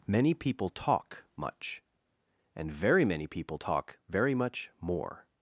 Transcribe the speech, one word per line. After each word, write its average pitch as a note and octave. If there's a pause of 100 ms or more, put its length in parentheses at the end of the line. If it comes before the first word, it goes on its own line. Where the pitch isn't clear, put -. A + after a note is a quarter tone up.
Many B2
people A#2+
talk - (120)
much, - (720)
and D#2
very A2+
many D#2
people D#2+
talk - (100)
very B2
much - (100)
more. E2+ (140)